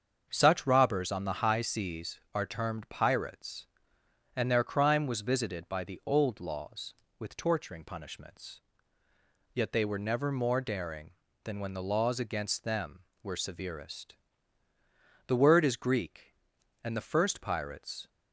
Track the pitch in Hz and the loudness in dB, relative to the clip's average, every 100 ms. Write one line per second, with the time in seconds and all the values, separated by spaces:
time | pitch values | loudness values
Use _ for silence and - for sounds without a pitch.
0 | _ _ _ - 147 175 139 131 131 98 | _ _ _ 6 6 6 4 6 6 2
1 | 92 95 98 92 113 110 120 - 95 82 | -2 -2 -2 0 2 2 0 -4 -4 -4
2 | 82 - _ 104 101 - 113 113 98 - | -8 -14 _ -4 -4 -2 -4 -4 -8 0
3 | 117 127 73 - - - - _ _ _ | 2 2 -2 -10 -14 -14 -18 _ _ _
4 | _ _ _ - 127 123 120 143 143 151 | _ _ _ -4 2 2 2 2 4 4
5 | 147 107 104 131 107 87 82 95 90 95 | 2 -2 0 0 0 -4 -4 -4 -4 -8
6 | - 143 139 - 85 76 73 - - _ | 2 4 4 0 -6 -6 -6 -12 -16 _
7 | _ _ 110 - 165 165 - 82 78 85 | _ _ -12 -4 0 0 -2 -14 -10 -12
8 | 78 - 78 - - - _ _ _ _ | -10 -14 -16 -18 -18 -18 _ _ _ _
9 | _ _ _ _ _ - 110 117 104 101 | _ _ _ _ _ -4 0 0 0 -2
10 | 104 120 143 135 120 127 127 98 87 78 | -2 -2 -2 0 0 0 0 -4 -4 -8
11 | 78 _ _ _ - 104 98 95 92 107 | -12 _ _ _ -8 -4 -4 -4 0 2
12 | 117 123 113 107 104 - 113 110 80 78 | 2 0 -4 -4 -4 -4 -2 -2 -4 -12
13 | _ _ 104 90 - 87 92 80 - - | _ _ -8 -6 -6 -6 -6 -6 -10 -14
14 | - - _ _ _ _ _ _ _ _ | -16 -20 _ _ _ _ _ _ _ _
15 | _ _ - 127 143 170 151 120 123 127 | _ _ -2 6 8 8 4 0 0 0
16 | 85 - - _ _ _ _ _ 117 113 | -2 -12 -20 _ _ _ _ _ -6 -6
17 | - 156 196 - - 85 71 71 - - | -2 0 0 -4 -4 -4 -4 -10 -12 -14
18 | - _ _ | -16 _ _